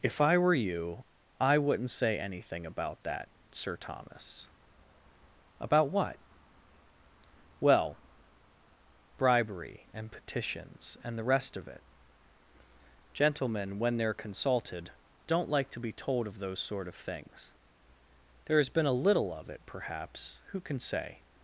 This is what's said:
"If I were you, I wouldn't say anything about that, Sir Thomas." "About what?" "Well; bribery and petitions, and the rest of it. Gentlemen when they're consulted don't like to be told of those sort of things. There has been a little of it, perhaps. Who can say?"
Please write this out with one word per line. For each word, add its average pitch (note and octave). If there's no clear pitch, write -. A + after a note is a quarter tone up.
"If -
I D#3
were F3+
you, F2
I C#3
wouldn't B2+
say A2
anything F2
about D#2+
that, -
Sir -
Thomas." -
"About D3+
what?" F3+
"Well; G2+
bribery G#2+
and A2
petitions, -
and A#2
the A2
rest B2+
of F2
it. C2
Gentlemen A2+
when A#2
they're A2
consulted G#2
don't E3+
like C#3
to B2
be A2+
told B2
of F#2+
those F#2+
sort G2
of E2+
things. -
There D#3
has C#3
been D#3
a C3+
little C3
of D#2
it, -
perhaps. -
Who F#3+
can C3+
say?" -